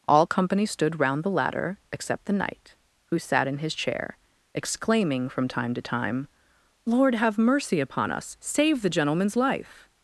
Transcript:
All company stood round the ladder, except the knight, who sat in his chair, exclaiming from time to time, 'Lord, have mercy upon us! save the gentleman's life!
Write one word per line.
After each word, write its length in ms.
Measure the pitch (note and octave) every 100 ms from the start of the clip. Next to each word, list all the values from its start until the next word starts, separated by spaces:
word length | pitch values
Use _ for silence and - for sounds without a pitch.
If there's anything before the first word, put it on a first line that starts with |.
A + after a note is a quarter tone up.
| -
All 180 | D3+
company 400 | E3+ - F#3 G3
stood 340 | G#3 - D#3 E3
round 240 | C3+ C#3
the 60 | F#3+
ladder, 500 | F3 B2+ - - G3+ _
except 340 | - - - -
the 80 |
knight, 420 | G3+ - - - _ _ _ _
who 140 | E3+
sat 280 | - C3 C3+
in 100 | C#3+
his 160 | D#3+
chair, 440 | - - - - - _ _ _ D3
exclaiming 760 | - - - A3 F3+ C3 B2+
from 180 | - B2+
time 260 | - A#2+
to 80 | A#2+
time, 460 | - A#2+ A2 B2 C#3+ _ _ _ _ _ -
'Lord, 300 | A#3+ C4+ A3+
have 220 | A3+ G#3+
mercy 420 | A3+ C#4 - E3+
upon 320 | C3+ - G#3
us! 260 | - - -
save 420 | - - D4+ C#4
the 80 | G3
gentleman's 460 | E3 D3 D#3+ G3+ A#3
life! 540 | C4 G3+ - - - _